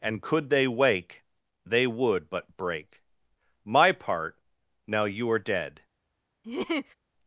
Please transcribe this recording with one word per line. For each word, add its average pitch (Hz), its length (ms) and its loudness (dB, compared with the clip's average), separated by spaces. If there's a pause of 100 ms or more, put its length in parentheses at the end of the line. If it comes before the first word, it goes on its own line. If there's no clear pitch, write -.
And 107 200 -4
could 156 280 -2
they 135 180 4
wake, 117 560 0 (420)
they 117 220 2
would 113 460 0
but - 260 -8
break 85 460 -8 (640)
My 151 280 4
part, 82 440 -6 (500)
now 107 180 -2
you 113 260 -4
are 113 80 2
dead. 90 420 -4 (1500)